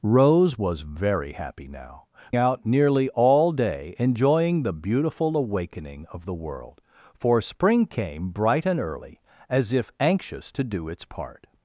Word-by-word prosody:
Rose 140 +7 +5
was 90 -7 -3
very 75 0 -3
happy 70 - -12
now, 70 -1 -17 0.3
out 125 +1 +1
nearly 135 +2 +3
all 140 +8 +5
day 95 - -3
enjoying 145 +7 +2
the 95 - -2
beautiful 145 - -2
awakening 85 - -5
of 85 -1 -14
the 95 - -7
world, 80 -2 -11 0.3
for 120 -1 +2
spring 220 - +2
came 90 - -7
bright 115 - +1
and 185 -3 0
early, - - -9 0.3
as 130 -2 0
if 125 -4 -1
anxious 175 +6 -1
to 135 - -4
do 95 -10 -7
its 85 - -11
part. - - -13
120 Hz, 150 wpm, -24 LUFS, 90-145 Hz, 0.3 s, Rose